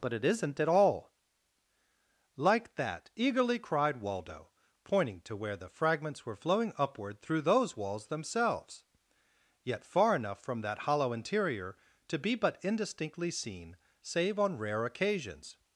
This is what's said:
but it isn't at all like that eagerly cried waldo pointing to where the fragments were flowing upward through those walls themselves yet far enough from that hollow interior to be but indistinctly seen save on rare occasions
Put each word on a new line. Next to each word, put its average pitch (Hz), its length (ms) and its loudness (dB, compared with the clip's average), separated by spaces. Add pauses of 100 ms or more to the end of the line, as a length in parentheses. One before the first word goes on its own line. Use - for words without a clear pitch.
but 117 120 -2
it 110 120 -2
isn't 170 340 0
at 151 80 2
all 170 440 6 (1200)
like 202 400 2
that 98 400 -4
eagerly 240 440 0
cried 147 420 0
waldo 90 500 -6 (320)
pointing 127 380 0
to - 140 -8
where 101 220 -4
the 92 120 -12
fragments 156 560 -2
were 113 100 -6
flowing 202 420 0
upward 104 440 -4
through 160 200 0
those 196 360 2
walls 104 300 -4
themselves 160 760 -4 (800)
yet 120 220 -6
far 208 300 4
enough 107 260 -4
from 117 200 -4
that 104 180 -4
hollow 147 340 2
interior 117 640 -2 (300)
to 165 100 -2
be 202 180 0
but 202 280 0
indistinctly 170 640 -4
seen 90 480 -8 (240)
save 190 380 -2
on 196 180 2
rare 107 280 0
occasions 123 720 -4 (180)